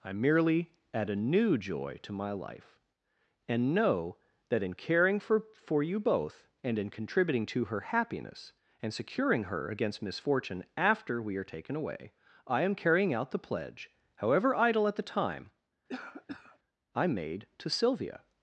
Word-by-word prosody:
I 95 - -8
merely 160 - +4 0.2
add 105 -3 -1
a 105 - -1
new 175 - +4
joy 70 - -5
to 105 - -10
my 100 +1 -4
life, 100 -3 -10 0.7
and 120 +6 +2
know 145 - +2 0.3
that 115 -4 +1
in 90 -1 -4
caring 175 - +4
for 220 +1 +1
for 150 -7 0
you 185 +8 -1
both 75 - 0 0.2
and 120 -4 -1
in 100 0 -3
contributing 120 - +1
to 125 -2 -1
her 105 -3 -4
happiness, 230 - -3 0.3
and - - -4
securing 255 - 0
her - - -4
against 110 0 -3
misfortune 105 -2 -2
after 195 - +3
we 105 -3 -5
are 95 - -3
taken 80 -5 -9
away, - - -7 0.3
I - - +2
am 190 +3 +2
carrying 180 +1 +4
out - - -3
the - - -2
pledge, - - -8 0.2
however 270 - +4
idle 225 -2 +5
at 205 - 0
the 215 - -3
time, - - -3 1.4
I - - +3
made - - -3
to - - -6
Sylvia." 245 +2 +1
135 Hz, 160 wpm, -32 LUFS, -, 1.4 s, idle